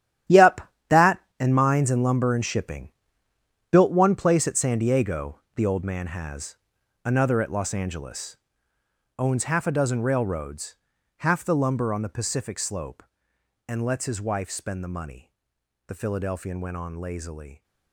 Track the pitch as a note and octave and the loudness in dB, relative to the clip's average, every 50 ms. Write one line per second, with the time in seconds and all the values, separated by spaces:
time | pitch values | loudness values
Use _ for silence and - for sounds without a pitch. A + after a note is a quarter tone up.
0 | _ _ _ _ _ - E3+ F#3+ F#3 F3+ - - - _ _ _ _ _ D3+ D#3+ | _ _ _ _ _ 8 10 10 10 8 6 0 -20 _ _ _ _ _ 6 6
1 | E3+ F#3 F3+ - _ _ _ _ C3 B2+ C3 C3+ C3+ C3+ C#3 C#3+ C#3+ B2 C3 B2 | 8 6 4 0 _ _ _ _ 0 2 4 4 4 4 2 2 2 0 0 0
2 | B2 B2+ B2+ B2+ B2 B2 A#2+ A#2+ A2+ - - A2 - - D2+ C#2 C2+ C#2+ _ _ | 2 2 2 2 2 0 0 0 -2 -2 -4 -4 -6 -6 -12 -12 -12 -16 _ _
3 | _ _ _ _ _ _ _ _ _ _ _ _ _ _ - F3 F#3 - F3 F3+ | _ _ _ _ _ _ _ _ _ _ _ _ _ _ 6 6 6 6 6 4
4 | F#3 G3 F#3+ - - F3 E3+ E3 - C#3+ - - - C3 A#2+ A2 A2 A#2+ B2+ C3+ | 4 4 4 2 2 2 2 4 2 0 -2 -2 -2 0 0 0 2 2 2 2
5 | A#2+ G2 E2+ D2+ C#2+ C#2+ D2 _ _ _ _ - A2 G2 F#2+ F#2+ F2+ G2 F#2 F2+ | 2 0 -2 -6 -6 -8 -12 _ _ _ _ -2 0 0 0 0 -2 -4 -6 -6
6 | F2+ E2+ E2 F#2 D#2+ D2+ C#2+ C#2 - - - _ _ _ _ _ _ _ _ _ | -8 -8 -8 -8 -8 -8 -10 -12 -12 -14 -16 _ _ _ _ _ _ _ _ _
7 | _ A#2 B2 C3 C3+ B2+ B2+ A2+ A2 - F2 G#2 F#2+ - - G2 F#2 F#2 E2+ D#2+ | _ 0 2 2 2 2 2 0 0 -2 -2 -4 -4 -2 -4 -4 -4 -4 -6 -8
8 | C#2 B1+ A#1+ - - - - _ _ _ _ _ _ _ _ _ _ _ _ _ | -12 -12 -12 -14 -14 -14 -18 _ _ _ _ _ _ _ _ _ _ _ _ _
9 | _ _ _ - B2+ C3 C3 B2 - - D#3+ E3+ - F3 C#3+ C#3+ C#3 B2 B2+ A#2+ | _ _ _ -4 -2 0 0 -2 -2 -2 -2 -2 -2 -2 0 0 0 0 -2 -2
10 | A2+ C3 C3+ B2+ A#2+ G2 F2+ D#2 D2 C#2+ D2 D2+ - - - _ _ _ _ _ | 0 0 0 0 0 -2 -4 -4 -6 -10 -12 -12 -14 -16 -16 _ _ _ _ _
11 | _ _ _ _ - D#3 F3 E3 - - E3+ C#3+ C3+ C3 C3+ A#2+ B2 A2+ G#2+ G#2 | _ _ _ _ -2 0 0 0 0 -2 0 0 0 0 0 -2 -2 -2 -2 -4
12 | G#2+ G#2 _ - A2 - - C3+ - - G2+ - - - G#2 F2+ D2+ C2 B1+ - | -6 -6 _ -6 -6 -4 -6 -6 -6 -6 -8 -8 -8 -6 -6 -6 -8 -8 -12 -18
13 | _ _ _ _ _ _ _ _ _ _ _ _ _ - A#2 A#2 A#2 A#2+ C3 B2 | _ _ _ _ _ _ _ _ _ _ _ _ _ -8 -6 -4 -2 -2 -4 -4
14 | - C#3 A#2 F#2+ G2+ G#2+ G#2 G2 F#2+ - - - _ G#2+ G2 F#2 F2+ F2+ F2+ E2+ | -4 -8 -6 -6 -4 -4 -2 -4 -4 -6 -10 -10 _ -8 -8 -6 -6 -8 -8 -8
15 | E2 D2 B1 B1+ _ _ _ _ _ _ _ _ _ _ _ _ _ - G2 - | -8 -10 -14 -18 _ _ _ _ _ _ _ _ _ _ _ _ _ -16 -12 -6
16 | - G#2+ G2+ G2 F#2 F#2+ F#2+ F2+ - G2 F2+ F#2 F2+ F2+ F2+ F2 E2+ E2+ E2 E2+ | -4 -4 -4 -2 -4 -4 -6 -6 -6 -8 -6 -6 -6 -8 -8 -8 -8 -8 -8 -8
17 | F2+ F2+ F2 F2 D#2+ E2+ D#2 D#2 D2+ C#2+ C#2 - _ _ _ _ _ _ | -8 -8 -8 -8 -10 -10 -12 -14 -16 -18 -20 -20 _ _ _ _ _ _